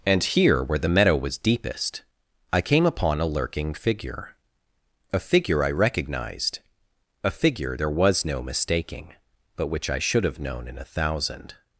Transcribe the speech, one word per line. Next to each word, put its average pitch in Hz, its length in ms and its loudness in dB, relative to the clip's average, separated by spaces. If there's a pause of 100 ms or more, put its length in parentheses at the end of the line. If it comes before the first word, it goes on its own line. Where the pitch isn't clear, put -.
And 95 180 4
here, 113 400 4
where 73 160 0
the 78 100 0
meadow 90 280 6
was 67 220 -4
deepest, - 640 -2 (500)
I 90 100 2
came 160 240 4
upon 80 340 2
a 82 60 0
lurking 76 480 -2
figure - 640 -4 (760)
a 92 80 0
figure 82 440 2
I 71 80 0
recognized 69 880 -2 (640)
a 98 60 2
figure 78 460 0
there 76 160 0
was 87 360 4
no 67 160 -2
mistaking, 82 720 -4 (420)
but 78 120 -2
which 78 200 -4
I 69 120 -2
should - 240 0
have 76 160 -2
known 62 280 -6
in 62 100 -12
a - 60 -10
thousand. - 680 -4 (260)